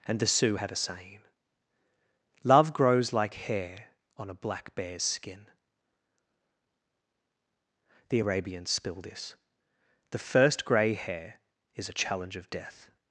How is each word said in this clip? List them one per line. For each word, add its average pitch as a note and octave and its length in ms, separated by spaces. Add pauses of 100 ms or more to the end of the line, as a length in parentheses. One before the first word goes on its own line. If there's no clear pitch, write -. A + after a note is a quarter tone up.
And A2+ 120
the A2 80
Sioux G#2+ 280
had F#2+ 180
a F#2+ 40
saying," F#2 460 (1200)
Love D3 280
grows B2 400
like G#2+ 220
hair G2 560 (280)
on G2+ 120
a F#2 100
black - 340
bear's F2+ 300
skin." G2+ 460 (2500)
The A#2+ 100
Arabians F#2 500
spill F#2 320
this: - 360 (760)
The - 80
first - 480
gray A2 260
hair F#2 480 (340)
is F#2+ 140
a F#2 80
challenge F#2 400
of F2 140
death. - 400 (200)